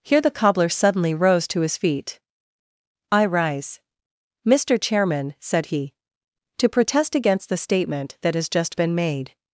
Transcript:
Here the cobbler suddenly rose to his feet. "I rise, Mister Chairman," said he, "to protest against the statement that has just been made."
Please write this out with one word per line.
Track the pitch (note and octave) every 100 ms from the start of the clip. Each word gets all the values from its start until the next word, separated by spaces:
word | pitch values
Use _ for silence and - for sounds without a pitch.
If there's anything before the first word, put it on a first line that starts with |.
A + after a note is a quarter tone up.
Here | - D4
the | D4
cobbler | - G#3 F#3+ E3+
suddenly | - G3+ F#3+ E3
rose | D#3 F#3 F3+ E3
to | F3
his | D#3+ -
feet. | F3+ C#3 - - _ _ _ _ _ _ _ _ _
"I | G#3
rise, | G#3 F3 D#3+ C#3+ - - _ _ _ _ _ _
Mister | A3 C#4 - A#3
Chairman," | - G#3 F#3+ C#3+ C#3 -
said | - F3 -
he, | D3+ C#3 _ _ _ _ _ _ -
"to | A#3
protest | - A3+ C#4+ D4+
against | D4 A3+ F#3+ -
the | F3+
statement | - F#3+ D3+ C#3+ C#3 -
that | E3+
has | E3 D#3+
just | E3+ E3 -
been | E3+ E3+
made." | E3+ C#3 C3 _ _